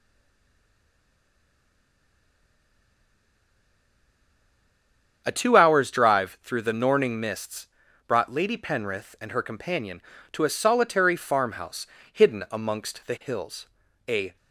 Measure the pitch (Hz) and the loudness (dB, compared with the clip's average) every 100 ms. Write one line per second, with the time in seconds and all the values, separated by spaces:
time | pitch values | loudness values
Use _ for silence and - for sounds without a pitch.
0 | _ _ _ _ _ _ _ _ _ _ | _ _ _ _ _ _ _ _ _ _
1 | _ _ _ _ _ _ _ _ _ _ | _ _ _ _ _ _ _ _ _ _
2 | _ _ _ _ _ _ _ _ _ _ | _ _ _ _ _ _ _ _ _ _
3 | _ _ _ _ _ _ _ _ _ _ | _ _ _ _ _ _ _ _ _ _
4 | _ _ _ _ _ _ _ _ _ _ | _ _ _ _ _ _ _ _ _ _
5 | _ _ - - 247 226 165 151 123 - | _ _ -8 -4 4 8 8 6 2 4
6 | 117 101 95 - - 123 110 113 127 139 | 6 6 2 -10 -6 -4 -2 0 0 0
7 | 131 113 110 92 - - - _ _ _ | -2 -4 -6 -8 -10 -16 -18 _ _ _
8 | - 117 - 131 202 233 - 139 101 95 | 0 2 2 -4 -4 -6 -4 -4 -4 -8
9 | - - 110 123 - 110 - 175 104 87 | -12 -18 -8 -8 -6 -12 -6 -6 -6 -12
10 | - - - - 151 - 214 240 233 196 | -18 -20 -14 -2 -2 2 2 2 0 2
11 | 180 170 - 139 123 98 87 - - - | 2 0 -2 -2 -2 -6 -12 -12 -16 -20
12 | - - 202 107 95 110 110 107 - - | -20 4 4 4 -8 -6 -4 -4 -6 -14
13 | - 123 - 113 78 - - _ _ _ | -10 -8 -6 -8 -8 -14 -18 _ _ _
14 | - 110 92 _ _ | -4 -4 -4 _ _